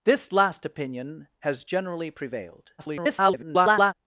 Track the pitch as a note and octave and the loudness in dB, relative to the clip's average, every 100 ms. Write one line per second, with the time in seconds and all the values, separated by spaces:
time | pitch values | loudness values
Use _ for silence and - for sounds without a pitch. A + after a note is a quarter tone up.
0 | - C#4 - F#3+ G3 - D#3+ - C3+ B2 | 4 2 2 2 2 0 -8 -8 -8 -8
1 | C3+ D#3 D3 _ D3+ C3 - F3+ F#3 E3+ | -10 -14 -20 _ -4 -4 -2 -4 -4 -8
2 | D#3+ - C3+ A#2 F2 - _ - D3+ D3+ | -8 -8 -8 -8 -10 -18 _ -12 -8 -2
3 | F3 - G3 F#3+ D#3+ F3 F#3 G#3+ G3+ F#3 | -2 2 2 2 0 2 4 6 4 2